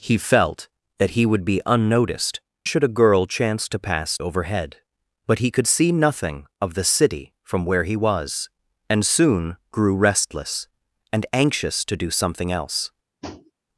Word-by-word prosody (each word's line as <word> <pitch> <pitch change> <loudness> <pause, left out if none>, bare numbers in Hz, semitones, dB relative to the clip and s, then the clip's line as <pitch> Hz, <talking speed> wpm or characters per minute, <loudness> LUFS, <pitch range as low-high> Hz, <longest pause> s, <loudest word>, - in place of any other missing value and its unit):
He 115 - +1
felt - - +2 0.3
that - - +1
he 115 -1 +2
would 110 -5 0
be 95 -1 0
unnoticed, 115 0 +1 0.2
should 165 - 0
a 115 -6 +2
girl 100 -6 +5
chance 110 +1 -2
to 110 - -4
pass 90 -6 -3
overhead. 90 -2 -5 0.5
But 110 0 +2
he 125 +1 0
could 130 -1 0
see 160 +9 +5
nothing 130 - -1
of 95 -5 -4
the 95 - -3
city 70 -5 +2
from 90 -2 -4
where 90 0 +1
he 105 +5 -3
was, 100 - -2 0.4
and 105 -1 +2
soon 90 - +3 0.2
grew 100 -3 +1
restless 100 0 0 0.4
and 110 -1 -2
anxious 140 +4 +1
to - - -5
do 85 - -5
something 90 +1 -1
else. 80 -5 -3
105 Hz, 155 wpm, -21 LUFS, 90-115 Hz, 0.5 s, girl